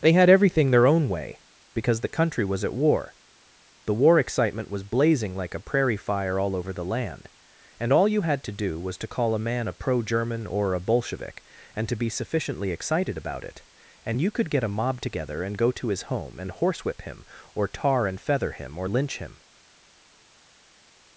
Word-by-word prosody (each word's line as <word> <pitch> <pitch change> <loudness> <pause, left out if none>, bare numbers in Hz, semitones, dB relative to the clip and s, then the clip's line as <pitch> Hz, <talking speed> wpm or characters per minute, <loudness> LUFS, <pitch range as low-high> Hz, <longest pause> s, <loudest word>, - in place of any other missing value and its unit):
They 160 - +7
had 180 +1 +9
everything 180 -8 +6
their 120 0 +8
own 155 -1 +4
way, 85 -5 -6 0.3
because 115 -2 0
the - - -5
country 165 -6 +2
was 95 -1 -2
at - - -3
war, - - +1 0.7
the 105 - +2
war 160 +8 +7
excitement 110 -4 -1
was 100 -1 -6
blazing 120 - +2
like 95 -2 -6
a - - -6
prairie 135 -5 +1
fire 100 -2 -2
all 95 0 -1
over 95 +1 -5
the 90 -1 -7
land, 110 +4 -5 0.5
and 120 +2 -2
all 185 +8 +7
you 215 0 +1
had 145 -5 -1
to - - -6
do 100 -5 -4
was 90 +1 -6
to 110 - -6
call 115 -2 0
a - - -2
man 115 +1 -2
a - - -5
pro 125 -2 0
German 115 0 -2
or 100 +1 -1
a 90 - -1
Bolshevik, 115 +6 -2 0.3
and 110 +1 -3
to 120 - -1
be 115 +1 -2
sufficiently 120 - -3
excited 155 - -2
about 80 - -7
it, - - -14 0.4
and 115 +3 -2
you 195 +6 +1
could 225 -6 -1
get 140 -4 +1
a 110 - 0
mob 120 +5 -2
together - - -5
and 100 +2 -6
go 115 +3 +3
to 125 -1 -5
his 100 - -2
home - - -7
and - - -7
horsewhip - - -2
him - - -13 0.3
or 105 - -1
tar 130 -4 +1
and 95 0 -6
feather 140 -2 -1
him 70 +5 -12
or 95 +1 -4
lynch 130 +8 -1
him. - - -13
115 Hz, 205 wpm, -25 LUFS, 100-135 Hz, 0.7 s, had